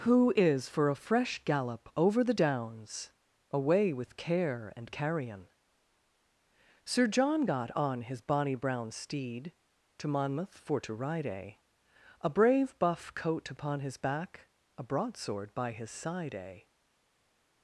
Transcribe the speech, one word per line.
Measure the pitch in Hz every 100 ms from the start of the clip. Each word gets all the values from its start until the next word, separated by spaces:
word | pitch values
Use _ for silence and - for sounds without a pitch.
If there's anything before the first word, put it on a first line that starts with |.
'Who | 233 247 247
is | 220 175 135 -
for | - 147
a |
fresh | 143 - 226 247 -
gallop | - 143 123 117 -
over | - 180 226
the | 240
Downs? | 220 156 131 113 113 107 - - _ _ _ _
Away | 143 139 185 208
with | 127 120
care | - - 170 165 120 104 -
and | 117
carrion! | - 147 165 123 101 87 _ _ _ _ _ _ _ _ _ _ _ _ _
"Sir | - - 247
John | 240 277 311
got | 233 135 120 -
on | 143 123
his | 117 131
bonny | - 143 143
brown | 131 135 127 113
steed, | - - 147 127 117 160 _ _ _ _ -
To | 151
Monmouth | 143 139 139 196 -
for | - 139
to | -
ride | 110 135 165 135
a. | 95 95 - _ _ _ _ - -
A | 170
brave | 165 233 269 269 _
buff | 175 165 -
coat | - 165 165 -
upon | 135 151 143
his | 139 -
back, | 135 147 180 - - _ _ -
A |
broadsword | 117 139 240 - - 101 104
by | - 123
his | 110 113
side | - 160 180 151
a. | 101 92 92 _ _ _ _ _ _ _ _ _ _